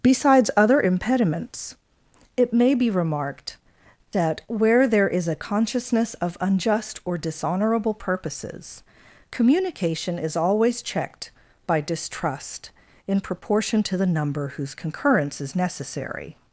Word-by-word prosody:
Besides 260 -1 +6
other 240 +8 +7
impediments, 185 +1 0 0.6
it 245 -2 +2
may 245 +3 +5
be 250 -3 +2
remarked 150 -8 -3 0.6
that, 165 -5 0
where 230 +4 +4
there 210 -5 +4
is 180 -1 -2
a 160 - -1
consciousness 230 +4 -1
of 175 0 -5
unjust 210 +4 0
or 175 -1 -3
dishonorable 200 +8 -1
purposes, 185 -3 -7 0.5
communication 235 - +1
is 160 0 -4
always 220 +8 +2
checked - - -6 0.4
by 165 -3 +2
distrust 165 +2 -6 0.4
in 195 0 +2
proportion 210 +4 -1
to 190 -2 -2
the 195 - +1
number 150 -5 -2
whose 140 -2 -7
concurrence 155 - 0
is 140 -1 -7
necessary. 180 -2 -5
195 Hz, 120 wpm, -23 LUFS, 165-235 Hz, 0.6 s, other